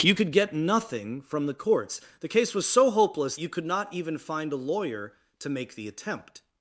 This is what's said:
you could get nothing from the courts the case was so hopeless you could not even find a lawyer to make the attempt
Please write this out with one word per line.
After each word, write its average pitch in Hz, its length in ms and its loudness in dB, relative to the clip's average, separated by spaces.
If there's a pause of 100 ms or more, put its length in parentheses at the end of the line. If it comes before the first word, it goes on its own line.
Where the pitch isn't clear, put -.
you 190 120 6
could 185 180 2
get 151 220 4
nothing 151 680 -2
from 147 260 -4
the 143 60 -4
courts 139 460 0 (220)
the 160 80 -8
case 226 260 2
was 190 120 0
so 262 240 6
hopeless 185 480 2
you 160 100 -6
could 165 160 -6
not 190 280 -2
even 160 260 -4
find 156 340 -4
a 143 40 -2
lawyer 131 580 -4 (240)
to 147 100 -8
make 127 260 -4
the 107 120 -10
attempt - 560 -10 (180)